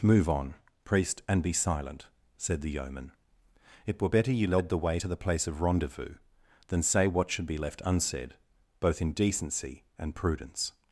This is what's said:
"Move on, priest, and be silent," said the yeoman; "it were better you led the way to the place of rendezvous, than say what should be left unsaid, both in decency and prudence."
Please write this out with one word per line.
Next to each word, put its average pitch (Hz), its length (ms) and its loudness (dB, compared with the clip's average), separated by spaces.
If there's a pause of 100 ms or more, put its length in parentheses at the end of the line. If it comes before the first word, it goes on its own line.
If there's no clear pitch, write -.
"Move 107 240 8
on, 71 280 -2 (280)
priest, - 440 0
and 95 160 2
be 85 100 0
silent," 71 540 -4 (280)
said 80 260 -4
the 76 100 -4
yeoman; 67 400 -8 (760)
"it - 160 -4
were 95 80 0
better 113 240 2
you 113 160 2
led 90 220 2
the 92 80 2
way 82 200 0
to 87 120 -4
the 87 100 -4
place 85 300 -2
of 78 140 -4
rendezvous, 78 520 0 (540)
than 87 160 0
say 98 240 4
what 87 240 2
should 82 160 -4
be 78 100 -4
left 73 260 -6
unsaid, 82 520 -2 (440)
both 87 220 0
in 80 100 0
decency 78 760 -2 (120)
and 78 160 -6
prudence." - 600 -4 (180)